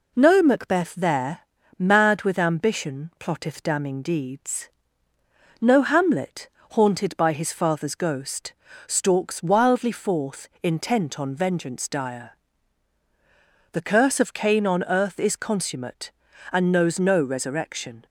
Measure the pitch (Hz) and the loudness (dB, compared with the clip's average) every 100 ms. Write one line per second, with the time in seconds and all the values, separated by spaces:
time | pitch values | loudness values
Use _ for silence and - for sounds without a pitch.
0 | _ - 294 392 320 214 - 185 165 - | _ 4 6 8 6 2 0 -2 -2 -2
1 | 175 139 127 170 _ _ _ _ 185 208 | 0 0 -2 -8 _ _ _ _ 4 6
2 | 214 208 196 185 170 165 220 - 160 135 | 6 2 -2 0 0 2 0 -2 -8 -10
3 | 156 _ - 156 160 - - 147 143 135 | -12 _ -8 -6 -8 -6 -4 -2 -4 -6
4 | 135 165 131 135 - - - _ _ _ | -4 -4 -4 -10 -10 -10 -12 _ _ _
5 | _ _ _ _ _ _ 233 269 247 311 | _ _ _ _ _ _ 4 4 4 2
6 | 359 175 123 - - _ _ - 208 185 | 2 0 -4 -14 -20 _ _ 2 2 2
7 | 190 - 165 147 165 - 170 151 147 - | -4 0 0 0 -6 -2 0 0 -6 -4
8 | 170 135 135 - - _ _ - - - | -4 -4 -8 -10 -12 _ _ -20 -6 -2
9 | 202 180 - - 170 202 247 247 240 - | 2 2 0 -8 0 2 4 2 -2 -4
10 | - 170 135 - - _ 175 160 - 233 | -4 -4 -4 -12 -20 _ -4 -2 -2 -2
11 | 147 - 135 135 185 175 135 120 - 147 | -2 -6 -8 -2 -2 -2 -6 -10 -8 -6
12 | 127 120 117 _ _ _ _ _ _ _ | -6 -10 -16 _ _ _ _ _ _ _
13 | _ _ _ _ _ _ _ 170 - 208 | _ _ _ _ _ _ _ -8 2 4
14 | 269 - - - 214 214 202 180 - 185 | 4 2 -2 0 0 2 2 0 0 0
15 | 196 - 208 - - 208 - 131 123 _ | -2 -2 -4 -2 -4 -4 -4 -8 -12 _
16 | - _ _ - - 185 180 180 170 165 | -18 _ _ -20 -4 0 2 2 2 2
17 | 185 190 131 131 135 151 - - 135 113 | 2 2 0 -4 -4 -6 -8 -10 -12 -16
18 | _ | _